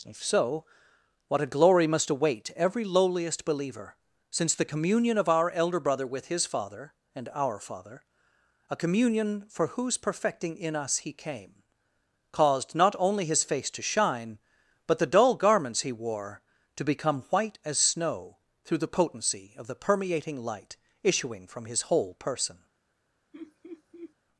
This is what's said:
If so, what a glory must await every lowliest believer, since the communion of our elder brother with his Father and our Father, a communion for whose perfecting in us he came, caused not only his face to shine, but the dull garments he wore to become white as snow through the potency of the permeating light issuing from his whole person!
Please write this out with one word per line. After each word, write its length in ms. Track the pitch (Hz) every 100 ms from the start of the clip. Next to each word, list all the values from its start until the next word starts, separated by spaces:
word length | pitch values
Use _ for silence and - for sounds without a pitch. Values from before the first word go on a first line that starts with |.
If 180 | - 107
so, 420 | - 208 123 156 _ _ _ _ _ _ _
what 140 | 139
a 40 |
glory 420 | 143 139 170 180 160
must 220 | 156 -
await 420 | 139 156 107 -
every 280 | - 180 240
lowliest 640 | 208 180 185 180 170 151
believer, 500 | - 147 139 107 95 _ _ _ _
since 260 | - 165
the 100 | -
communion 520 | 165 151 165 226 233 214
of 120 | 175
our 200 | 165 170
elder 280 | 170 170 175
brother 280 | 139 135 135
with 200 | 131 -
his 180 | 175
Father 480 | - 123 98 104 143 _ _
and 140 | 135 120
our 260 | 147 139 104
Father, 440 | - 98 101 127 _ _ _ _ _ _ _
a 60 |
communion 680 | 143 165 196 247 220 214 208 202
for 180 | - 160
whose 300 | - 247 -
perfecting 600 | - 185 208 - 170 160
in 180 | 160
us 240 | 156 135 -
he 140 | 156
came, 500 | - 165 123 92 _ _ _ _ _ _ _ _
caused 420 | - 151 135 -
not 200 | 160 190 -
only 280 | 185 208 156
his 180 | 156
face 260 | - 143 -
to 100 | -
shine, 560 | - 214 196 123 113 107 _ _ _ _ -
but 120 | 160
the 80 | 156
dull 280 | 180 254
garments 480 | 190 196 214 131 107
he 100 | 143
wore 500 | 113 113 107 101 104 _ _ _ -
to 80 |
become 380 | 143 143 156 139 -
white 280 | 185 220 -
as 140 | 151 143
snow 600 | - 165 165 104 87 _ _ _
through 140 | - 170
the 100 | 156
potency 680 | - 170 113 - 104 98 -
of 80 | 120
the 100 | 123
permeating 640 | - 202 190 165 160 139
light 380 | 117 101 - - _ _
issuing 460 | 202 160 131 104 92
from 180 | 123 113
his 160 | 117
whole 320 | - 165 98
person! 460 | 87 147 123 - - _ _ _ _ _ _ _ 294 330 _ 349 330 _ 349 339 _ _